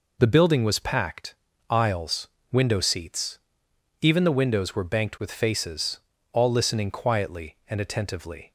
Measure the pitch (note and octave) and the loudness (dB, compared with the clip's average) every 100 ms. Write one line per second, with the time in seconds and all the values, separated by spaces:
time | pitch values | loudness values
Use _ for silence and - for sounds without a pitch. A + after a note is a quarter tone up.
0 | _ _ A#2 D3 F3 C#3 A2 - - C3 | _ _ 4 6 6 4 2 -2 -2 -2
1 | E2+ - - _ _ _ _ A2+ A2+ F2+ | -4 -8 -18 _ _ _ _ 2 2 -2
2 | E2 - - _ _ B2 C3 G2+ - F#2 | -4 -8 -8 _ _ 0 2 2 0 -4
3 | E2 - - - _ _ _ _ _ _ | -6 -8 -8 -10 _ _ _ _ _ _
4 | D#3 E3 F3+ C3 C3 G#2+ F#2 - F2+ A2 | 2 4 2 2 2 0 -2 -4 -2 -2
5 | G#2+ - G2+ - A2+ G#2+ - D#2+ - - | -2 -6 -10 -2 -2 0 -6 -6 -8 -8
6 | _ _ _ A#2+ B2 A#2+ - A2 G2+ - | _ _ _ 0 2 2 0 -2 -4 -2
7 | B2 A2 G2 F2 D#2 _ _ G#2 G#2 - | 0 0 -2 -8 -14 _ _ -6 -4 -4
8 | G#2 F2+ E2+ E2+ - | -4 -8 -10 -14 -14